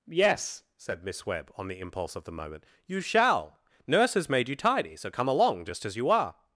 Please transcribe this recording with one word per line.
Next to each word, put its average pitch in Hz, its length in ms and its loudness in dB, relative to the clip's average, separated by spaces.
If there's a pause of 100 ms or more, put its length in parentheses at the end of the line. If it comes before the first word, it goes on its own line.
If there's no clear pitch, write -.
"Yes," 180 540 2 (140)
said 85 260 -8
Miss 95 240 -8
Webb 82 300 -4
on 95 100 -8
the 95 120 -8
impulse 90 360 -6
of 82 80 -8
the - 80 -12
moment, 78 340 -12 (220)
"you 185 140 -4
shall. 185 580 2 (260)
Nurse 214 300 4
has 165 160 0
made 127 180 2
you 139 60 -4
tidy, 214 400 0
so 95 160 -10
come 127 160 0
along, 135 380 4
just 87 200 -8
as 98 100 -4
you 120 140 0
are." 180 240 2 (220)